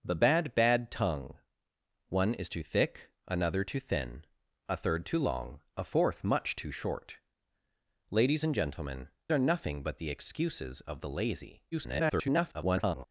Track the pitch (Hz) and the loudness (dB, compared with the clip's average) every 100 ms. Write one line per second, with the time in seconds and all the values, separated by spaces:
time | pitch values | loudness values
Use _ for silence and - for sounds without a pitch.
0 | - 85 120 165 151 113 117 123 120 - | -2 4 4 4 2 4 4 4 0 0
1 | 98 76 65 - _ _ _ _ _ _ | 0 0 -6 -14 _ _ _ _ _ _
2 | _ 92 95 117 90 - - 101 143 - | _ 2 2 0 -4 -4 0 2 0 -2
3 | - _ - 87 85 92 101 135 - 80 | -20 _ -4 0 2 0 -2 -6 -2 -2
4 | 62 62 - _ _ _ - 92 95 82 | -2 -10 -16 _ _ _ -6 -2 0 0
5 | - 165 120 64 60 - _ - - 151 | 0 0 0 0 -6 -12 _ -8 -2 2
6 | 175 - 95 135 - - 76 - 101 76 | 2 0 0 0 0 -6 -6 -4 -4 -4
7 | - - _ _ _ _ _ _ _ _ | -8 -20 _ _ _ _ _ _ _ _
8 | _ 107 131 151 156 120 76 - 71 65 | _ 4 4 4 2 2 0 -2 -6 -6
9 | 64 _ - 147 131 170 - 73 76 - | -10 _ 0 2 4 2 -2 -2 -4 -4
10 | 78 69 - - 165 - 65 64 - 69 | -6 -2 -4 -2 -2 -2 -6 -6 -8 -6
11 | 73 73 117 90 - - _ 160 - 139 | -4 -2 -2 -4 -10 -18 _ -6 -4 0
12 | 160 85 131 151 170 - 90 90 101 71 | 2 2 2 0 0 -2 0 2 2 -2
13 | 62 | -6